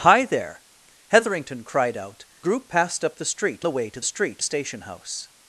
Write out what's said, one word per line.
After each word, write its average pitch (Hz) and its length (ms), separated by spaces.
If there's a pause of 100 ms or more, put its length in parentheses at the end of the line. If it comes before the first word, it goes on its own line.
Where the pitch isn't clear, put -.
"Hi 233 240
there!" 98 380 (460)
Hetherington 185 540
cried 123 320
out, 101 300 (200)
group 233 240
passed 175 340
up 156 140
the 156 80
street 156 400
the 170 80
way 123 200
to 127 120
street - 400
station 135 380
house. - 480 (200)